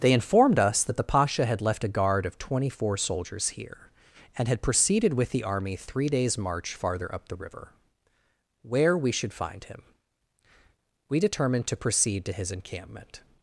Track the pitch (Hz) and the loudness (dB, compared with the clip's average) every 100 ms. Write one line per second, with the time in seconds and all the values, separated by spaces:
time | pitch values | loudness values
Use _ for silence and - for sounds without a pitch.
0 | 127 127 - 208 262 151 101 - - 123 | 6 4 4 6 6 6 4 2 0 -2
1 | - 143 143 - 120 110 107 110 107 101 | 2 4 4 2 0 0 0 0 -2 0
2 | 98 98 90 - - 131 135 - 107 101 | 2 2 -2 -8 -4 -2 -2 -2 -2 -2
3 | - 87 87 98 - - 113 - - _ | -2 -4 -6 -4 -4 -4 -14 -16 -20 _
4 | _ - - - 120 120 - 123 - 208 | _ -20 -14 -4 0 2 2 2 4 4
5 | 220 127 123 131 107 98 98 95 - 131 | 2 2 0 -2 -2 -4 -4 -8 -6 -4
6 | 147 127 127 - 92 87 - - 92 90 | 0 0 0 0 -2 -4 -8 -4 -4 -2
7 | 90 92 - 90 85 - - _ _ _ | -6 -8 -10 -12 -12 -14 -18 _ _ _
8 | _ _ _ _ _ _ 113 127 160 175 | _ _ _ _ _ _ -2 2 4 4
9 | 127 - 107 - 85 95 - - _ _ | 0 0 -4 -4 -6 -8 -16 -18 _ _
10 | _ _ _ _ _ _ _ _ _ _ | _ _ _ _ _ _ _ _ _ _
11 | _ 147 208 - 135 127 - 120 117 - | _ 0 0 2 2 2 0 -2 0 0
12 | 113 98 95 98 90 92 - 90 98 107 | 0 0 -4 -6 -6 -6 -8 -12 -12 -16
13 | - - _ _ | -18 -20 _ _